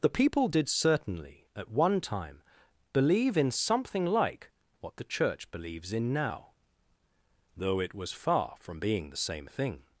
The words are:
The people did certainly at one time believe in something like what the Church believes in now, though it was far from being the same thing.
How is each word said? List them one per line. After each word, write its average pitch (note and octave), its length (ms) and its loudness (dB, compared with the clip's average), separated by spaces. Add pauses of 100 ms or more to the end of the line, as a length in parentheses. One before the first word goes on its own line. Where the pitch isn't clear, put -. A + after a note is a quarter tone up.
The D3 80 4
people C4+ 380 4
did D#3 200 2
certainly F2+ 760 0 (100)
at G2+ 140 -10
one E3 320 2
time D#2+ 400 -8 (500)
believe F#3 460 4
in C3+ 140 4
something A3 540 0
like F#3 460 0 (280)
what - 180 -12
the - 60 -10
Church - 480 -2
believes E2+ 420 -8
in A#2 180 0
now, C#3 360 -4 (1080)
though F#2+ 240 0
it F2+ 140 -4
was F#2+ 180 -8
far C#3 480 0
from E2+ 200 -10
being F2 320 0
the C#2 60 -10
same D2+ 280 -6
thing. F#2 380 -6 (160)